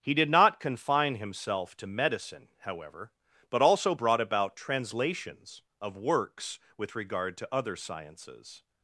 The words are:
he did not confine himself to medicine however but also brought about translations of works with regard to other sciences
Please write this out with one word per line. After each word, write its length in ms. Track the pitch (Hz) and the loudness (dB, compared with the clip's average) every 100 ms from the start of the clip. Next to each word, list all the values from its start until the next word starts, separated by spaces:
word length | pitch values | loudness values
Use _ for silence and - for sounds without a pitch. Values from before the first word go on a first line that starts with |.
he 120 | - | 0
did 160 | 143 156 | 2 6
not 300 | 165 202 190 | 8 8 6
confine 560 | 143 123 - 143 147 | -4 -4 2 2 2
himself 640 | 117 104 95 - 95 90 - | -2 -8 -8 -4 -4 -4 -10
to 100 | 98 | -10
medicine 600 | 104 151 113 - 78 - _ | -2 -2 -2 -8 -16 -20 _
however 500 | 101 87 76 78 110 _ _ _ _ | -10 -10 -12 -16 -18 _ _ _ _
but 120 | 120 | 4
also 320 | 147 196 196 | 6 6 2
brought 300 | 165 117 117 | 2 2 2
about 340 | 110 104 98 - | 2 0 0 -4
translations 1040 | - 135 113 113 143 180 - 65 82 - _ _ | -4 -4 -2 -2 -2 -4 -10 -14 -20 -20 _ _
of 160 | 104 95 | -10 -6
works 640 | 117 156 98 - - - _ - | 0 2 0 -8 -14 -14 _ -8
with 180 | 104 117 | -6 -6
regard 400 | 98 98 92 90 | -4 -4 -4 -6
to 100 | 110 | -6
other 240 | 135 113 87 | -4 -4 -8
sciences 880 | - 82 76 80 - 58 - - _ _ | -10 -12 -12 -16 -20 -20 -20 -20 _ _